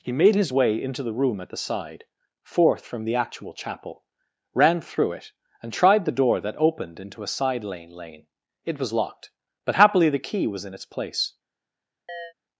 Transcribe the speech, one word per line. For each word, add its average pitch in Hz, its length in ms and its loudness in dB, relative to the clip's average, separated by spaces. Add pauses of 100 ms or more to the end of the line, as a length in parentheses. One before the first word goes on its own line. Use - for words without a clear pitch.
He - 80 -6
made 175 240 6
his 175 180 0
way 123 300 2
into 131 220 -6
the 113 100 -4
room 117 260 0
at 90 100 -10
the 90 80 -10
side, 82 480 -8 (360)
forth 151 440 2
from 110 180 -8
the 113 120 -2
actual 107 380 -6
chapel, - 500 -12 (500)
ran 160 260 6
through 120 320 -2
it, - 200 -12 (300)
and 117 120 -10
tried 190 320 6
the 131 60 -2
door 120 280 2
that 101 180 -6
opened 98 420 0
into 98 220 -12
a 101 60 -8
side 127 360 -4
lane 87 280 -10
lane. 82 340 -14 (380)
It 151 160 -6
was 113 140 -4
locked, - 360 -4 (360)
but - 100 -2
happily 190 320 6
the 139 120 0
key 165 280 -2
was 98 160 -4
in 95 100 -10
its - 120 -14
place. - 480 -8 (1300)